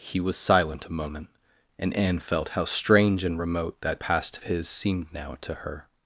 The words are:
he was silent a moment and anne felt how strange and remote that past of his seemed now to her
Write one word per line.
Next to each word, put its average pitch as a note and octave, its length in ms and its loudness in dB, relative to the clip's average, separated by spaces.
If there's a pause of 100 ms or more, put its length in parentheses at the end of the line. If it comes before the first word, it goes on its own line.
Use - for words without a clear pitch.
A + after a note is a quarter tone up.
he - 160 -4
was F2+ 160 0
silent D#2+ 520 4
a E2+ 60 -8
moment D2+ 340 -6 (500)
and F#2 160 -4
anne F#2 240 2
felt D#2+ 320 -4
how F2 160 -2
strange G2+ 580 4
and E2+ 160 -2
remote E2+ 440 -4
that D#2 180 -4
past - 380 -2
of - 80 -18
his E2+ 260 -2
seemed F#2 420 0
now D2 300 -10
to D#2+ 140 -8
her D2 320 -10 (180)